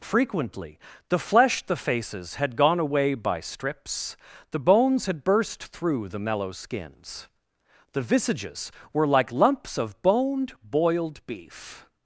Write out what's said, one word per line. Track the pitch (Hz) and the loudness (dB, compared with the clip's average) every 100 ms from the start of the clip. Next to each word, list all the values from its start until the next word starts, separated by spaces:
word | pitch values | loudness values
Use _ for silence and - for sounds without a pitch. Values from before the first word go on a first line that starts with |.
Frequently, | - 220 254 190 120 104 80 78 - - _ | 0 0 0 -2 -4 -8 -12 -14 -20 -20 _
the | 175 | -2
flesh | - 214 254 - | 4 6 6 2
the | - | -4
faces | 170 - 120 113 98 87 | -4 0 -2 -4 -10 -10
had | - 143 | -4 -4
gone | 120 147 175 | 4 4 4
away | 151 143 139 | 0 0 0
by | 135 104 85 | -2 -2 -4
strips, | - - 135 - - - - - - - _ | -6 -8 -8 -8 -12 -10 -10 -14 -20 -20 _
the | 151 | 0
bones | 131 208 262 262 | 6 6 6 2
had | - 160 | 0 -2
burst | 185 208 220 - - | 2 2 0 -8 -16
through | - 170 135 98 | -6 -2 -2 -4
the | 101 | -4
mellow | 107 107 95 | -2 -2 -4
skins, | 92 - 110 76 65 80 - - _ _ _ _ _ _ | -8 -8 -8 -8 -16 -18 -18 -18 _ _ _ _ _ _
the | 139 | -6
visages | 113 247 - 151 95 - - - - | 0 0 0 -4 -6 -10 -14 -16 -6
were | 151 151 | -2 4
like | 135 127 | 4 2
lumps | 120 226 277 - - | 4 4 4 -6 -6
of | 110 - | -6 2
boned, | 180 226 269 269 262 - | 2 2 0 -2 -6 -8
boiled | 107 143 170 170 165 147 - | -4 0 2 0 -4 -8 -12
beef. | 104 82 - - - - _ | -12 -12 -18 -18 -20 -20 _